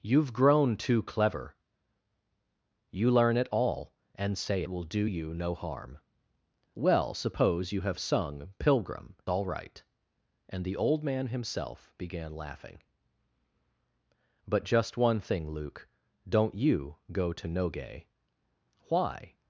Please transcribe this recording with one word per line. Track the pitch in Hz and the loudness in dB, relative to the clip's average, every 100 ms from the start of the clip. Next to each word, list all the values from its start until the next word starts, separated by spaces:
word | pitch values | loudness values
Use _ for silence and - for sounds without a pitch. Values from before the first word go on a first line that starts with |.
'You've | 107 135 143 | 6 4 4
grown | 117 139 151 135 107 | 6 6 8 4 2
too | - 117 | 2 2
clever! | - - 107 71 64 _ _ _ _ _ _ _ _ _ _ _ _ _ _ | 2 2 2 2 -10 _ _ _ _ _ _ _ _ _ _ _ _ _ _
You | 90 117 | 0 4
learn | 123 117 117 | 6 4 2
it | 127 | 0
all, | 107 123 78 - _ _ | 0 0 -2 -8 _ _
and | - 101 | -4 -2
say | 98 - 98 80 | -2 -2 -2 -2
will | 90 | -6
do | 82 104 | -4 -2
you | 107 87 78 | 0 -2 -4
no | 82 87 | -4 -4
harm. | 85 85 65 60 71 _ _ _ _ _ _ _ | -4 -6 -8 -10 -16 _ _ _ _ _ _ _
Well, | - 151 135 62 | -2 2 2 0
suppose | - 110 - 110 87 92 | -4 -4 2 2 2 -2
you | 101 | -2
have | 95 87 | -2 -4
sung | - 131 80 71 78 - | 0 0 0 -6 -12 0
"Pilgrim", | 147 135 80 - - - - | 2 2 0 -10 -12 -10 -2
all | 92 | -2
right,' | 95 - - - _ _ _ _ _ _ - | -2 -6 -8 -20 _ _ _ _ _ _ -10
and | 92 | -6
the | 90 90 | -4 0
old | 113 151 | 0 0
man | 147 131 131 | -2 -4 -4
himself | 123 113 - 65 62 _ - | -6 -6 -6 -6 -10 _ -12
began | 87 87 80 | -8 -8 -8
laughing. | 78 76 69 - - _ _ _ _ _ _ _ _ _ _ _ _ _ _ _ _ - | -8 -10 -12 -16 -18 _ _ _ _ _ _ _ _ _ _ _ _ _ _ _ _ -2
'But | 101 | -2
just | - 117 110 - | 4 2 2 2
one | 120 113 | 2 2
thing, | - 92 78 | 0 -2 -2
Luke, | 76 73 - - _ _ _ - | -6 -8 -12 -20 _ _ _ 0
don't | 107 110 | 2 2
you | 101 143 92 69 73 - | 2 2 2 -2 -14 -8
go | 87 87 | -2 -2
to | 85 85 | -2 -4
Nogay!' | 85 90 80 60 58 _ _ _ _ _ _ _ _ _ | -2 -2 -4 -10 -14 _ _ _ _ _ _ _ _ _
'Why?' | 170 131 - - _ | 0 0 -6 -14 _